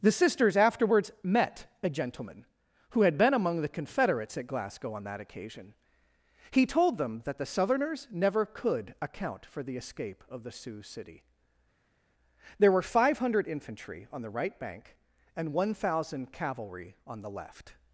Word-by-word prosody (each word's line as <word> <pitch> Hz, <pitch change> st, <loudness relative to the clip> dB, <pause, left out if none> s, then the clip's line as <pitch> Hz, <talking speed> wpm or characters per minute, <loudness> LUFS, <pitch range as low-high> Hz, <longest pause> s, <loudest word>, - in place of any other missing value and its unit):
The 215 Hz, +1 st, +7 dB
Sisters 235 Hz, -, +4 dB
afterwards 220 Hz, -1 st, +5 dB
met 210 Hz, +5 st, +1 dB, 0.2 s
a 185 Hz, -, +1 dB
gentleman 145 Hz, -5 st, -7 dB, 0.5 s
who 225 Hz, -2 st, +4 dB
had 170 Hz, -6 st, +4 dB
been 250 Hz, +5 st, +7 dB
among 170 Hz, -8 st, +1 dB
the 150 Hz, -, -2 dB
Confederates 150 Hz, -, 0 dB
at 125 Hz, -, -7 dB
Glasgow 110 Hz, -4 st, -7 dB
on 105 Hz, -, -9 dB
that 100 Hz, +1 st, -8 dB
occasion. 105 Hz, 0 st, -14 dB, 0.8 s
He 260 Hz, -1 st, +6 dB
told 335 Hz, +6 st, +3 dB
them 115 Hz, -1 st, -4 dB
that 140 Hz, -, -5 dB
the 140 Hz, -, -4 dB
Southerners 275 Hz, -, -1 dB
never 195 Hz, +4 st, +2 dB
could 215 Hz, -, -4 dB
account -, -, -7 dB
for 145 Hz, -, -10 dB
the 135 Hz, -1 st, -8 dB
escape 105 Hz, -5 st, -9 dB
of 125 Hz, -2 st, -12 dB
the 120 Hz, -, -11 dB
"Sioux 110 Hz, -5 st, -13 dB
City." 100 Hz, -, -15 dB, 1.3 s
There 205 Hz, -1 st, +9 dB
were 185 Hz, -1 st, +3 dB
five 250 Hz, +5 st, +4 dB
hundred 235 Hz, -6 st, +1 dB
infantry 140 Hz, -9 st, -10 dB
on -, -, -8 dB
the -, -, -9 dB
right -, -, -4 dB
bank -, -, -12 dB, 0.4 s
and 165 Hz, -2 st, -5 dB
one 185 Hz, +8 st, 0 dB
thousand 160 Hz, -, -3 dB
cavalry 100 Hz, -9 st, -8 dB
on 110 Hz, -4 st, -12 dB
the 105 Hz, -, -10 dB
left. 100 Hz, -, -14 dB
165 Hz, 165 wpm, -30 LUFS, -, 1.3 s, There